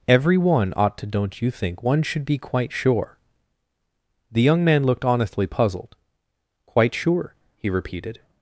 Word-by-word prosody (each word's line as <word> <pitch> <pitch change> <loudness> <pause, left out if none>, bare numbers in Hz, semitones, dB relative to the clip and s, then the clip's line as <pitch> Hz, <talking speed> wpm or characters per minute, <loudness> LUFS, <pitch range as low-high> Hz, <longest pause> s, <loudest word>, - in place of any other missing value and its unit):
Every 135 +9 +6
one 165 - +2
ought 105 0 +1
to - - -9
don't 100 -1 -4
you 120 +2 0
think 95 -3 -7
one 140 +6 +2
should 155 -1 -4
be 145 -1 -1
quite 125 -1 -4
sure?" 125 -5 -1 1.1
The 115 +1 +2
young 160 +6 +5
man 150 -4 +4
looked 125 0 0
honestly 115 -6 0
puzzled." 100 -4 -2 0.7
Quite 115 +1 +2
sure" 175 +1 -1 0.2
he 105 - -4
repeated. 95 +3 -6
120 Hz, 155 wpm, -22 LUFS, 105-145 Hz, 1.1 s, Every